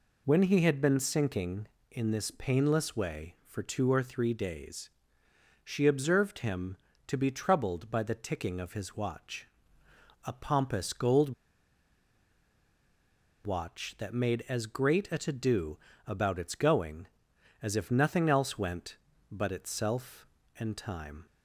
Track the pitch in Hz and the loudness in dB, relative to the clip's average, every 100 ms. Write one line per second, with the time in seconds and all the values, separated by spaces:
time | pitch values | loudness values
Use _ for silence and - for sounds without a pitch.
0 | _ _ 135 160 185 196 165 139 143 135 | _ _ 2 4 6 6 4 4 4 4
1 | 135 156 143 104 90 95 104 _ _ - | 2 0 0 0 -4 -6 -10 _ _ -4
2 | 110 110 - - - 131 147 156 - 117 | 0 0 -4 -8 0 2 4 2 0 -4
3 | 90 78 80 - _ - - - 127 131 | -4 -4 -12 -16 _ -8 -6 0 2 2
4 | 127 - 117 113 95 78 69 - - _ | 0 -2 -2 0 -6 -6 -12 -14 -16 _
5 | _ _ _ _ _ _ - - 147 139 | _ _ _ _ _ _ -12 4 4 4
6 | 139 185 202 - 113 92 92 92 _ _ | 2 4 2 -2 -4 -2 -6 -10 _ _
7 | - 135 135 131 - 185 107 87 110 117 | -6 -2 0 -2 2 2 2 -4 -2 -2
8 | 107 113 - 156 101 90 90 107 90 - | -2 -6 -6 -6 -4 -4 -6 -8 -10 -6
9 | 101 76 - - - _ _ _ _ - | -6 -8 -14 -14 -14 _ _ _ _ -20
10 | - _ - - - 143 131 101 - - | -20 _ -12 -10 0 0 2 -4 -4 -2
11 | 123 135 147 120 _ _ _ _ _ _ | 4 4 2 -4 _ _ _ _ _ _
12 | _ _ _ _ _ _ _ _ _ _ | _ _ _ _ _ _ _ _ _ _
13 | _ _ _ _ 101 90 82 - - - | _ _ _ _ -4 -4 -4 -10 -12 -10
14 | 104 120 120 117 - 123 110 - 135 175 | -6 0 2 0 -2 -4 -4 0 2 2
15 | 196 160 - 135 127 110 78 76 - - | 0 -4 -4 0 2 2 0 -10 -18 -18
16 | - 101 101 90 85 - 147 147 82 78 | -10 0 0 0 -6 0 2 2 0 -10
17 | 90 _ _ _ _ _ 113 104 - 123 | -16 _ _ _ _ _ -2 -2 2 2
18 | 151 185 160 139 131 - 92 87 - - | 4 2 4 4 2 -2 -4 -4 -10 -18
19 | _ _ _ 98 101 92 - - 107 127 | _ _ _ -6 -4 -4 -8 -4 -2 -2
20 | 127 - - _ _ - 113 104 - 85 | -6 -20 -20 _ _ -8 -6 -6 -8 -8
21 | 76 76 - _ | -10 -14 -18 _